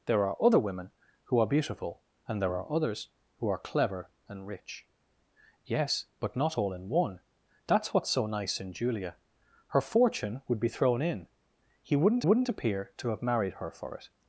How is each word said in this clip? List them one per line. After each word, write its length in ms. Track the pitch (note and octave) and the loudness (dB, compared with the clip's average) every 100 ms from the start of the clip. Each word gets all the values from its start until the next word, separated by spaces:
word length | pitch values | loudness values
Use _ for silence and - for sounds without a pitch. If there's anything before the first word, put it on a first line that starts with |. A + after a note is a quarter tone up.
| - | 2
"There 180 | A2 | 2
are 180 | G2 - | 2 4
other 140 | A#3 G#3 | 4 4
women 360 | G#2 F#2 F2+ _ _ _ | 2 -4 -10 _ _ _
who 120 | - A#2+ | 0 2
are 80 | |
beautiful, 560 | A2 C#3+ D3 G#2 F2 - _ _ - | 4 2 -2 -6 -8 -10 _ _ -6
and 140 | G#2+ | -2
there 140 | F#2 | 0
are 160 | F2+ - | -2 -2
others 380 | D#3+ C#3+ G#2 - _ _ _ | -2 0 -4 -10 _ _ _
who 100 | A2 | -2
are 120 | F#2+ | -2
clever 500 | - D3+ A2+ F#2 - _ - | -2 0 0 -2 -10 _ -14
and 200 | G2+ G2 | -12 -10
rich." 400 | G2 - - _ _ _ _ _ _ _ _ | -10 -12 -16 _ _ _ _ _ _ _ _
"Yes, 440 | - A#2 D3 - - _ | -4 -2 -2 -4 -8 _
but 160 | G#2+ | -4
not 220 | B2 D#3 A#2+ | -2 -2 0
all 160 | G2+ | -2
in 160 | F#2 F#2+ | -2 0
one: 300 | D3 A#2 F#2 _ _ _ _ - | 0 0 -6 _ _ _ _ 0
that's 260 | G#3+ - | 0 2
what's 160 | F3 - | 0 0
so 160 | C#3 | 0
nice 340 | G#2+ G#2 G2 - | 0 -2 -4 -6
in 140 | F#2+ | -8
Julia. 440 | F2+ B2 A2 F#2 - _ _ _ _ _ | -4 -2 -2 -4 -8 _ _ _ _ _
Her 140 | C#3 | 0
fortune 600 | - A3+ A#3+ - G#2 B2 - | 2 4 4 2 -6 -6 -2
would 120 | A2+ | 0
be 100 | A2+ | 0
thrown 340 | - C3 A#2+ | 2 2 4
in; 240 | E3 A2+ - _ _ _ _ _ | 0 -2 -8 _ _ _ _ _
he 120 | - | 0
wouldn't 300 | C#3+ F3+ B3 | 4 4 4
wouldn't 300 | D3+ A3 B3+ | 4 2 2
appear 420 | - A#2 G2 G2 - | 0 -2 -2 -6 -6
to 120 | A#2+ | -4
have 120 | G#2+ | -2
married 340 | A#2+ A#2+ G2 | 0 0 0
her 160 | - F2 | -4 -10
for 220 | - - | -8 -10
it." 160 | - - _ | -10 -16 _